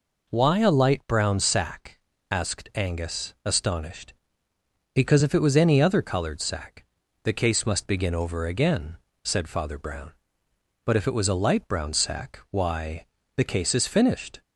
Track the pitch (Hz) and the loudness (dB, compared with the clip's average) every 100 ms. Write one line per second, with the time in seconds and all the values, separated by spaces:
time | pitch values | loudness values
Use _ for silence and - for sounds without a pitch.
0 | _ _ _ 113 135 185 220 139 131 139 | _ _ _ 2 4 4 4 6 4 2
1 | - 113 107 101 - 104 85 - - _ | 2 2 4 2 2 0 -2 -8 -20 _
2 | _ _ _ 95 - - - - 95 82 | _ _ _ -4 -2 -8 -8 -4 -4 -4
3 | 85 - - _ - - 107 85 78 - | -6 -8 -12 _ -4 -2 -2 -4 -6 -12
4 | - _ _ _ _ _ _ _ _ - | -18 _ _ _ _ _ _ _ _ -2
5 | 127 147 143 175 151 139 170 139 165 190 | 4 4 4 2 4 4 6 4 4 2
6 | - 92 82 78 - 80 - - _ _ | -2 -4 -4 -6 -8 -8 -12 -20 _ _
7 | _ _ 110 107 120 107 - 98 - 98 | _ _ -6 0 0 0 0 -2 -2 -2
8 | 92 85 85 82 82 90 156 160 76 82 | 0 -2 -2 -4 -4 0 0 0 -6 -14
9 | _ _ - 98 82 90 76 73 76 71 | _ _ -4 -4 -2 -6 -6 -8 -10 -10
10 | 71 _ _ _ _ _ _ _ - 110 | -14 _ _ _ _ _ _ _ 0 0
11 | 135 117 98 92 107 214 - 90 76 78 | 0 -2 0 0 0 0 -2 -4 -2 -4
12 | - 73 - - _ 98 87 82 78 82 | -4 -6 -12 -18 _ -2 -2 -2 -6 -10
13 | - _ _ - 127 98 82 123 - 202 | -14 _ _ -4 -2 -2 -2 -2 0 2
14 | 247 - - - _ | 2 0 -10 -20 _